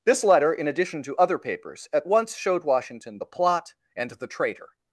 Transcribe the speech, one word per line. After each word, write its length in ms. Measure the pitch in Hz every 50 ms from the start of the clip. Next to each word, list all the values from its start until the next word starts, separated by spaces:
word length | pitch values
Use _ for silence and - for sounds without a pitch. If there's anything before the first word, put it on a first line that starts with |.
| _
This 200 | 220 254 - -
letter, 280 | 202 180 151 143 156
in 160 | 160 - 151
addition 360 | 147 143 170 180 175 - 151 123
to 120 | 139 131
other 200 | - 180 180 175
papers, 500 | 131 - 127 92 - - - - - - _ -
at 140 | 147 147
once 280 | 175 202 226 226 220 -
showed 280 | - - 196 185 170 -
Washington 560 | 147 131 127 123 - 120 113 - 117 104
the 80 | 101 -
plot 500 | _ - - 175 175 175 170 - - _ _ _ _ _
and 140 | - 123 123
the 180 | - _ 127 -
traitor. 400 | - - 151 117 95 - - - _ _ _ _